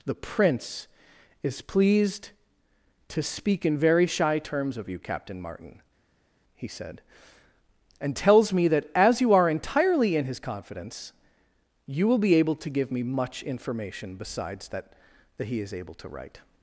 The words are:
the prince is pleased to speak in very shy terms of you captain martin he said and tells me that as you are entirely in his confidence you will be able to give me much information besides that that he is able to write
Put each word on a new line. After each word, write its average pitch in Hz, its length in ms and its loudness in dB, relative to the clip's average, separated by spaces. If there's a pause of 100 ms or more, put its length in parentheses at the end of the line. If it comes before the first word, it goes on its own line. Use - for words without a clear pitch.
the 131 100 -2
prince - 720 0 (560)
is 135 180 -6
pleased 202 680 2 (800)
to 156 140 -4
speak - 420 -2
in 151 120 2
very 165 300 4
shy 156 320 0
terms 139 380 -4
of 101 120 -10
you 90 100 -6
captain 92 400 -8
martin 82 440 -14 (720)
he - 120 -10
said 90 340 -12 (1000)
and 143 160 -4
tells 214 380 6
me 175 140 4
that 151 260 2
as 220 260 6
you 240 140 4
are 180 160 6
entirely 254 680 2
in 147 100 0
his 127 140 -6
confidence 101 760 -12 (720)
you 156 220 0
will 240 120 4
be 196 160 6
able 156 200 4
to 156 140 -10
give 135 220 -2
me 123 120 -2
much 127 380 -4
information 110 760 -8
besides 98 540 -10
that - 240 -10 (440)
that 104 100 -6
he 117 120 -4
is 101 140 -8
able 85 220 -10
to - 120 -16
write 71 340 -14 (220)